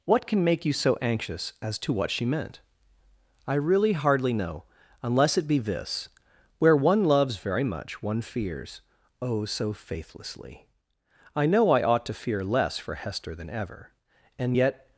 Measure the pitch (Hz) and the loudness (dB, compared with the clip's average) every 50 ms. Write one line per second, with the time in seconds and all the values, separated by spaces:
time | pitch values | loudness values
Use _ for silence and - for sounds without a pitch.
0 | _ - 208 - - - 220 202 175 170 170 165 - 147 139 - - 139 120 - | _ 2 2 2 2 0 0 2 4 2 2 2 0 -2 -2 2 2 0 0 2
1 | 131 117 117 110 - - - - - - - _ - 110 104 - - - 117 95 | 0 -2 -2 -2 -4 -6 -8 -8 -10 -12 -12 _ -8 -8 -8 -6 -4 -4 -2 -2
2 | 95 - - - 120 120 143 160 104 - - - _ _ _ _ _ _ _ _ | -2 -2 -2 -2 -2 -2 -2 -2 -6 -8 -12 -18 _ _ _ _ _ _ _ _
3 | _ _ _ _ _ _ _ _ _ - 135 147 143 160 185 196 208 214 196 151 | _ _ _ _ _ _ _ _ _ -4 -2 -2 2 2 2 4 4 2 2 2
4 | 139 147 139 131 127 127 120 104 92 82 78 76 - _ _ _ _ _ - _ | 4 4 4 4 2 0 0 0 0 -2 -4 -8 -12 _ _ _ _ _ -16 _
5 | - 120 120 127 143 139 - 185 156 147 151 139 110 104 90 57 - - - - | -4 0 4 4 4 4 4 0 0 2 0 0 0 -2 -4 -4 -4 -6 -8 -8
6 | - - _ _ _ _ _ _ _ _ _ _ 156 160 160 143 139 160 196 220 | -10 -12 _ _ _ _ _ _ _ _ _ _ 6 6 6 6 6 4 4 4
7 | 202 156 143 139 143 127 113 92 - 101 92 110 143 120 85 76 - - - - | 4 4 4 4 4 0 -2 -6 -4 -2 0 0 0 -2 -2 -4 -8 -10 -12 -8
8 | - 104 107 117 113 - - 123 107 92 80 67 62 - - - _ _ _ _ | -4 -2 -2 -2 -4 -4 -6 -4 -4 -4 -4 -6 -10 -12 -16 -20 _ _ _ _
9 | _ _ _ _ 127 127 117 107 104 101 - - 107 107 104 - - - - 82 | _ _ _ _ -4 -4 -2 -2 -2 -4 -4 -4 -4 -4 -6 -8 -10 -10 -10 -10
10 | 80 - - - - - - - - 62 - - _ _ _ _ _ _ _ _ | -10 -12 -16 -16 -16 -14 -14 -14 -16 -16 -18 -20 _ _ _ _ _ _ _ _
11 | _ _ _ _ _ - _ 151 147 156 185 226 233 185 143 127 - 110 117 117 | _ _ _ _ _ -8 _ 0 2 2 4 4 6 6 4 4 4 4 2 2
12 | - - 113 - - 127 107 98 95 95 113 131 104 73 - - - - 78 - | 0 -6 -10 -6 -4 -4 -2 -2 -2 0 0 0 0 0 -4 -8 -8 -8 -8 -8
13 | - 104 95 - - 85 82 80 85 78 101 113 101 92 113 - 117 - _ _ | -8 -8 -8 -8 -10 -10 -10 -10 -10 -8 -6 -6 -8 -8 -10 -18 -20 -20 _ _
14 | _ _ _ _ _ _ _ - 127 123 123 123 127 135 - - - _ _ | _ _ _ _ _ _ _ -4 -2 0 2 4 2 2 0 -4 -20 _ _